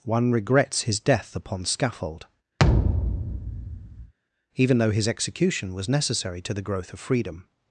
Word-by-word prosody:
One 120 +1 +2
regrets 125 +5 +3
his 110 -5 0
death - - +1
upon 90 -1 -7
scaffold, 80 -1 -2 2.3
even 130 -1 +4
though 110 -1 +3
his 110 +1 +1
execution 115 - -1
was 95 +2 -6
necessary 125 -10 0
to 105 +3 -5
the 100 - -6
growth 95 -2 -6
of 100 - -13
freedom. 110 - -3
110 Hz, 130 wpm, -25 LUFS, 95-125 Hz, 2.3 s, even